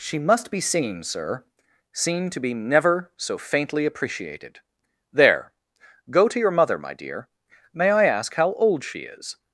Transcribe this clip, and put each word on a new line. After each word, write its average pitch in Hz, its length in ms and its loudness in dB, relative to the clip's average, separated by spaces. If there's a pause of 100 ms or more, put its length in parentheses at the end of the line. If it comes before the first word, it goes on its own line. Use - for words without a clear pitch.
She - 140 -6
must 202 320 2
be 196 100 -4
seen, 110 440 -2
sir 87 400 -6 (500)
seen 175 380 -4
to 165 80 -8
be 123 160 -4
never 156 640 2
so - 200 -6
faintly 147 480 -2
appreciated. 104 720 -8 (540)
There; 104 400 4 (560)
go 175 180 4
to 240 120 -2
your 220 100 2
mother, 156 300 2
my 71 160 -10
dear.' 71 320 -12 (440)
'May 180 200 0
I 208 140 4
ask 113 280 0
how 175 200 2
old 202 340 2
she - 140 -12
is? - 360 -14 (180)